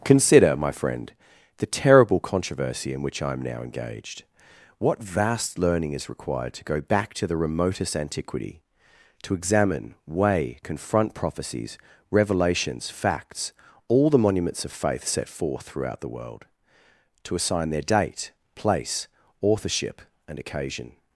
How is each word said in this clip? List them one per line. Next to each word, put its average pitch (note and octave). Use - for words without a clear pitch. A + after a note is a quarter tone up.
"Consider, B2
my D2
friend, B1
the -
terrible B2
controversy C#2
in C2+
which C#2
I C#2+
am C2
now A#1+
engaged; A#1+
what B2
vast G#2
learning E2+
is C2+
required B1
to -
go D2+
back G2+
to G2+
the E2
remotest E2
antiquity, D2
to -
examine, F2
weigh, E2
confront G#2+
prophecies, C#2+
revelations, F2+
facts, -
all C#3
the D3
monuments F#2+
of -
faith B1+
set -
forth C#2
throughout C2
the C2+
world, A#1
to F2+
assign E2+
their D2+
date, G2
place, -
authorship, -
and C#2+
occasion. C2+